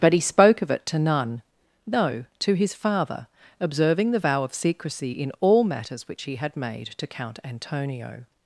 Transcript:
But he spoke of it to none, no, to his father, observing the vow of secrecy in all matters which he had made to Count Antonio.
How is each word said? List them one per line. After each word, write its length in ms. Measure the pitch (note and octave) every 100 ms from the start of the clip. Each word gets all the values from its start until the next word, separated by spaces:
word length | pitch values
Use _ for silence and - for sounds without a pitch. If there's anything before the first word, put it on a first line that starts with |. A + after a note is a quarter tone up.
But 120 | E3
he 60 | F3
spoke 420 | - - G3+ A3
of 100 | C#3
it 140 | B2+ -
to 120 | D#3+
none, 440 | D#3 D3+ A#2 A#2 _ _ _ _
no, 400 | - A#3+ E3 A#2 B2+ _
to 160 | -
his 180 | F#3 G3+
father, 540 | - G#3+ G3+ D#3 - B2 _ - _
observing 520 | E3+ D3 D#3 E3 A3+
the 80 | A#3
vow 260 | E3 C#3
of 100 | C3
secrecy 580 | - E3+ E3+ D#3 - C3
in 240 | B2 C#3 -
all 240 | F#3 A3+
matters 420 | A3 B2+ G#2+ B2 -
which 180 | -
he 120 | - B2+
had 180 | D3+
made 340 | D3 B2 A2+ A2+ -
to 80 | D3+
Count 320 | - A#2 A2+
Antonio. 840 | C3 A#2 - D3 C#3 B2+ A2+ A2+ A#2+ _